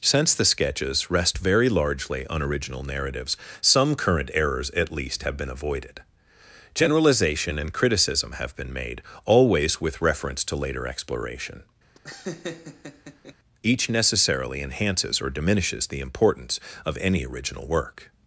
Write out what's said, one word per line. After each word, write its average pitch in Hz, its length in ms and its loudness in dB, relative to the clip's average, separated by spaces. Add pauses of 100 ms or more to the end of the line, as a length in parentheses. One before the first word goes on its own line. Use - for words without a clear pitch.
Since 147 300 4
the 110 120 2
sketches - 680 0
rest 87 260 2
very 107 320 4
largely 71 560 0
on 78 160 -4
original 65 400 -4
narratives 67 560 -6 (240)
some 139 320 4
current 82 400 0
errors 69 380 0
at 85 200 -2
least 67 300 -6
have 69 160 -4
been 67 140 -6
avoided. 69 500 -6 (720)
Generalization 117 840 4
and 76 120 -4
criticism 98 640 2
have - 220 -8
been 64 180 -10
made 60 300 -8 (220)
always 104 540 6
with 80 220 -2
reference 71 440 0
to - 100 -4
later 65 320 -4
exploration, 62 760 -8 (2000)
each 127 280 0
necessarily 71 720 2
enhances 69 580 -2
or 67 100 -4
diminishes 80 580 0
the 69 120 -8
importance 65 600 2 (260)
of 78 100 -4
any 90 300 0
original 62 420 -8
work. - 460 -4 (140)